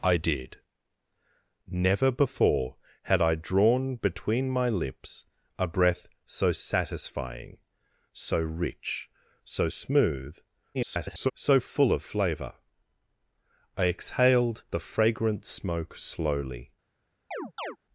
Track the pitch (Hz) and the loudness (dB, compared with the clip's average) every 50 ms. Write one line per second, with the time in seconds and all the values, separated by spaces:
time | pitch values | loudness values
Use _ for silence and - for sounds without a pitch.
0 | - 92 90 85 80 82 73 65 64 65 - _ _ _ _ _ _ _ _ _ | 4 2 2 2 0 -2 -4 -4 -6 -12 -16 _ _ _ _ _ _ _ _ _
1 | _ _ _ _ _ _ _ _ _ _ _ _ _ - 90 90 90 92 98 - | _ _ _ _ _ _ _ _ _ _ _ _ _ -6 -2 0 2 2 2 4
2 | 135 135 123 - 143 - - - 117 87 76 67 64 64 - _ _ _ _ _ | 2 0 4 2 0 0 4 4 4 4 4 2 0 -4 -8 _ _ _ _ _
3 | _ - 98 87 87 82 82 80 78 - 92 98 104 113 123 127 135 135 131 113 | _ 0 2 4 4 2 2 0 -2 0 2 4 6 6 4 2 0 -4 -4 -2
4 | - 95 - - - - 113 127 135 131 131 127 127 123 113 90 76 65 - _ | -2 -2 -2 -2 -4 -2 -2 0 0 -2 -2 0 0 0 0 0 -2 -4 -6 _
5 | - - - - - _ _ _ _ _ _ - 92 85 80 92 90 90 87 - | -14 -14 -14 -14 -16 _ _ _ _ _ _ -4 -4 -2 2 4 4 4 4 0
6 | _ - _ _ _ - - - 98 90 85 - - - - 95 87 - 87 78 | _ -20 _ _ _ -12 -4 0 2 2 2 0 -4 -2 -2 -2 -2 -2 -6 -8
7 | - - - - 65 62 60 60 53 50 - _ _ _ _ _ _ _ _ _ | -8 -8 -6 -6 -6 -6 -8 -10 -12 -14 -16 _ _ _ _ _ _ _ _ _
8 | _ _ _ - - - 92 82 82 80 80 82 87 65 - _ - - - - | _ _ _ -12 -4 -2 0 0 0 -2 0 -2 -2 -2 -2 _ -8 -8 -8 -8
9 | - _ _ _ _ _ _ _ _ - - - 87 82 - - - - 139 147 | -10 _ _ _ _ _ _ _ _ -8 -2 0 0 0 -2 -6 -6 2 4 4
10 | 120 87 71 65 65 69 78 - _ _ _ _ _ _ _ 135 120 - - 87 | 4 4 0 -2 -6 -10 -12 -16 _ _ _ _ _ _ _ -6 -4 -2 -4 -6
11 | 85 - - - - 131 _ - - - 139 131 - - - - 139 113 85 73 | -6 -6 -10 -4 -4 -4 _ -2 2 4 4 4 4 0 2 2 4 4 4 2
12 | - - - 104 98 90 78 - - 58 - _ _ _ _ _ _ _ _ _ | 0 -6 -2 0 0 0 0 -2 -6 -10 -10 _ _ _ _ _ _ _ _ _
13 | _ _ _ _ _ _ _ _ _ _ _ _ _ _ _ - 92 90 87 - | _ _ _ _ _ _ _ _ _ _ _ _ _ _ _ 0 0 0 0 -2
14 | - - - - 127 127 127 123 123 120 110 - _ _ - 85 - - - - | -8 -6 0 4 4 6 6 4 2 0 -2 -6 _ _ -6 -6 -6 -4 0 2
15 | 110 113 113 - 113 110 104 95 - - - - - 95 85 85 80 - - - | 2 2 2 2 0 -2 -2 -2 -6 -8 -8 -6 -4 -2 -2 -2 -4 -6 -10 -12
16 | - - - - 80 78 73 71 69 65 64 60 62 _ _ _ _ _ _ _ | -10 -10 -4 -2 0 0 0 0 -2 -4 -8 -10 -12 _ _ _ _ _ _ _
17 | _ _ _ _ _ _ - 494 320 208 _ 807 932 - 415 _ _ _ | _ _ _ _ _ _ -10 -10 -8 -10 _ -12 -12 -12 -12 _ _ _